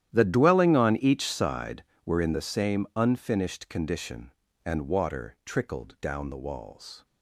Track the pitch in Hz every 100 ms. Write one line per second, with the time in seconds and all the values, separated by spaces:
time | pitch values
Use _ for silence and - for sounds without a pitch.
0 | _ 117 101 120 156 185 175 147 113 110
1 | 135 135 - - 85 62 58 57 _ _
2 | - 85 82 80 - - 104 101 98 110
3 | 117 123 - 104 92 - - 95 78 -
4 | - 58 62 _ _ _ 85 80 69 95
5 | 85 69 57 _ - - - 65 58 -
6 | 76 71 71 67 69 67 52 - - -
7 | _ _